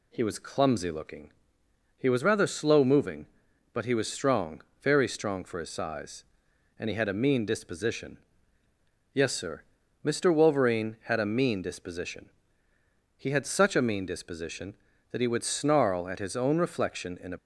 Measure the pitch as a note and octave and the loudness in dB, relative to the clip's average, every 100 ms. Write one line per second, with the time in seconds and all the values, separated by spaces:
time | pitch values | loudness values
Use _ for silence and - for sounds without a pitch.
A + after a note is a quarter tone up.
0 | _ - A2 - - - C#3 G#2+ F2 D#2 | _ -4 -2 -4 -8 2 4 4 -2 -6
1 | D2+ D2+ D2+ _ _ _ _ _ _ _ | -10 -14 -18 _ _ _ _ _ _ _
2 | C3 B2 E3 G#3 E3 - D3+ D3+ C3 C#3+ | 0 2 2 2 0 0 6 6 8 4
3 | F#2 D2+ - _ _ _ _ A#2+ A#2 A#2 | 2 -8 -16 _ _ _ _ -6 0 0
4 | G2+ - C#3 B2 E2 D#2 _ _ C3+ C#3+ | -2 0 2 2 -2 -10 _ _ 2 4
5 | A#2 - A2 F#2+ E2+ F2+ D#2 - E2+ D2 | 2 -2 -4 -4 -6 -8 -8 -8 -6 -8
6 | C#2+ - _ _ _ _ _ _ A2 G2+ | -12 -16 _ _ _ _ _ _ -6 -2
7 | G#2+ G2 C3+ C3 G#2+ A2 - F2 A2 - | -2 0 2 2 0 -4 -6 -4 -4 -4
8 | C#2 - _ _ _ _ _ _ _ _ | -12 -18 _ _ _ _ _ _ _ _
9 | _ C3 C3+ - F2 D2+ _ _ _ _ | _ 0 0 0 -8 -12 _ _ _ _
10 | C#3+ D#3 F#3 D#3 D#3+ C#3 B2 A2+ A2 A2+ | -4 2 4 6 6 6 2 2 -2 -8
11 | - A2+ G#2 A2+ C3+ G2 F2 - F#2 E2+ | -2 0 0 2 2 0 -4 -8 -10 -8
12 | E2+ - - _ _ _ _ _ _ _ | -8 -10 -18 _ _ _ _ _ _ _
13 | _ _ C3+ C#3+ - - G3 D#3+ B2 G2+ | _ _ -2 -2 -2 2 4 4 0 -2
14 | F2+ E2+ - E2 D#2+ - F#2 - _ _ | -4 -8 -8 -8 -8 -8 -12 -12 _ _
15 | _ A#2 A#2+ A#2 - - C#3+ D3+ A2+ F2+ | _ -2 0 0 -2 -2 2 4 4 0
16 | F2+ F#2 G2 B2+ B2+ D#3+ E3+ - G2+ - | -4 -6 -6 -2 0 0 -2 -2 -4 -4
17 | - F2 F#2 E2+ | -10 -10 -10 -10